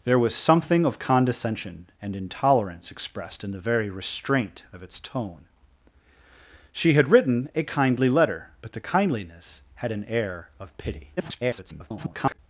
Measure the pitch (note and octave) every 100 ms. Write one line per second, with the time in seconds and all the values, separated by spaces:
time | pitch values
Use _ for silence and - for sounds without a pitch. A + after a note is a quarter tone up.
0 | - B2+ A2+ - - E3 - E3+ D#3+ -
1 | - C3 B2+ A#2+ A#2 G#2+ G2+ E2+ F2 _
2 | G2+ G2 F#2 - C3+ C3 G2 F2 - -
3 | - G#2 E2 - G2+ G2 G2+ A#2 G#2 F#2+
4 | - - - C3+ G2+ - - F2+ F2+ -
5 | - C3+ G#2 D#2+ D#2 _ _ _ _ _
6 | _ _ _ - - - _ - E3 D3
7 | C#3 A#3+ D#3+ A#2+ C#3 - - - C3 B2
8 | C3 C#3+ D3 E2 - _ - A2 - F3+
9 | G3+ A2+ F2 E2+ - - _ - A#2+ A2
10 | G2+ A#2 G#2 F2 - _ G2 - A2 E2+
11 | - - - - B2 A#2+ - - - G#2+
12 | - - B2 -